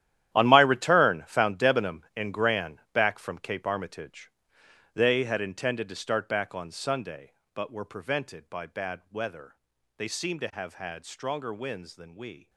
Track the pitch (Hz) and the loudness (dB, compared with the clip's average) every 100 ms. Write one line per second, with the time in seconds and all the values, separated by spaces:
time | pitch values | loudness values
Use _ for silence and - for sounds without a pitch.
0 | _ _ _ - 117 135 139 131 - 175 | _ _ _ 4 10 10 8 4 4 6
1 | 131 85 - - 107 92 131 127 101 80 | 6 2 -2 2 2 4 2 4 0 -8
2 | _ - 107 98 113 107 82 73 _ 117 | _ -8 -6 0 0 0 -4 -12 _ 0
3 | 107 - - 87 - 98 98 98 87 - | 2 0 -10 -10 -8 -4 -2 -4 -6 -12
4 | 73 - - _ _ _ _ _ _ - | -14 -16 -20 _ _ _ _ _ _ 2
5 | 120 123 120 110 98 92 127 120 101 - | 4 4 0 -2 -2 -2 -2 -2 -6 -8
6 | - 110 95 104 98 95 85 - - 135 | -2 -2 0 -2 -2 -8 -10 -8 -4 -4
7 | 92 76 69 _ _ - 104 107 101 104 | -6 -14 -16 _ _ -10 -8 -8 -10 -10
8 | 90 147 127 82 _ 90 85 101 95 90 | -4 -4 -4 -16 _ -12 -10 -8 -6 -8
9 | _ 104 113 82 69 _ _ _ _ _ | _ -6 -6 -8 -20 _ _ _ _ _
10 | 110 - 175 165 117 104 90 - 90 82 | -8 -6 -6 -6 -8 -8 -12 -10 -10 -10
11 | - - 131 151 127 104 135 101 87 - | -16 -10 -8 -6 -8 -8 -8 -10 -14 -20
12 | 85 87 120 73 _ | -20 -16 -16 -16 _